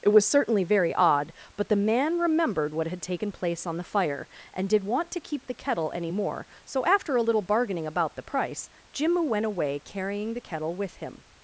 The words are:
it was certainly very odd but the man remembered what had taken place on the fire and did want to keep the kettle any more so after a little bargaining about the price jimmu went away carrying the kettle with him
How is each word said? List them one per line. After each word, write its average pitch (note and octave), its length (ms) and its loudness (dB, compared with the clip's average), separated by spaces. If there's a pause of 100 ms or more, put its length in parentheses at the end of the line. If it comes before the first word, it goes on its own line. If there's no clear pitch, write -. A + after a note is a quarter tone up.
it - 80 4
was G#3 160 8
certainly A#3 380 4
very F3+ 320 2
odd D3+ 360 4 (240)
but G#3 140 -2
the G#3+ 60 4
man A#3+ 420 2
remembered D#4 560 0
what D#3+ 140 -2
had F3+ 140 -6
taken F#3 300 -4
place E3+ 360 -4
on E3 100 -4
the F3 60 -6
fire D#3 440 -2 (260)
and F#3+ 140 -4
did G3+ 160 2
want A#3+ 280 -2
to - 80 -6
keep - 260 -8
the - 80 -8
kettle F#3 400 -4
any E3+ 180 -4
more F3+ 380 -4 (160)
so - 220 -4
after E4+ 300 2
a A#3+ 60 4
little A3 200 2
bargaining G3 440 0
about D#3+ 300 -2
the C#3 60 -8
price D3 480 -4 (240)
jimmu E4 320 0
went A3 200 0
away D3+ 340 -2
carrying G3+ 540 -6
the A#3+ 60 -6
kettle D#3+ 340 -4
with F#3+ 220 -6
him - 280 -12 (200)